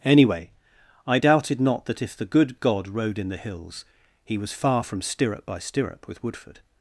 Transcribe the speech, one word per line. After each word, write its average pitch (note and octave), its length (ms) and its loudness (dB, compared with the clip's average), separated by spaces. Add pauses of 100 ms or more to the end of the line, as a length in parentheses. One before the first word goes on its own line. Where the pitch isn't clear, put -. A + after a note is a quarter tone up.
Anyway A#2+ 480 6 (560)
I B2+ 100 2
doubted D3 460 4
not C3 240 0
that - 160 -6
if - 160 -8
the A2 80 -6
good C3+ 340 2
God G2 300 0
rode G#2+ 280 -4
in F#2+ 120 -6
the F#2+ 80 -6
Hills, E2+ 480 -12 (400)
He A2 120 -4
was G2+ 140 -6
far B2+ 320 0
from G2 180 -6
stirrup - 440 -4
by F2+ 140 -8
stirrup - 480 -6
with - 140 -14
Woodford. - 380 -12 (220)